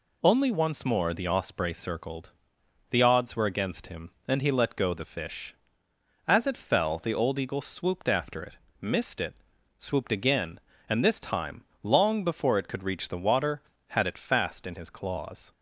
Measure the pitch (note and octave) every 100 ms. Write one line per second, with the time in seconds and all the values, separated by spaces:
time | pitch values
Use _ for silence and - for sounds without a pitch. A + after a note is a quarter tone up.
0 | _ _ E3+ A#3+ C#4 F3 D#3+ D#3 C3 A2
1 | E2+ E2+ F2+ F#2+ - - F2 E2+ - E2
2 | E2 E2 - _ _ _ _ _ _ A#2+
3 | B2 B2 B2 A2+ G#2 F#2+ F#2+ F2+ - E2+
4 | E2 _ - C3+ C#3+ C3 A#2 - F#2 F2
5 | D#2+ - D#2 - - _ _ _ _ _
6 | _ _ - G3+ C4+ B3 - G#2 D#2+ E2
7 | A2+ G#2+ B2 C3+ C3 C#3 - - F3 F#3
8 | - F#2+ - - - - _ _ G2+ F#3
9 | A#3+ - E2+ - _ _ _ _ - C#3+
10 | - G#2 B2 C#3 E2+ - _ _ _ A2
11 | F3 - - F#2 D#2 - _ _ G2+ C#3
12 | G#3 A3 F3 - C#3 G#2 F2+ F#2+ F#2+ F#2+
13 | - F2+ F#2+ B2+ D3 D3 _ _ _ -
14 | F#2 - - B2+ F2+ - F#2 F2 E2+ -
15 | F#2+ F2+ D#2 - - _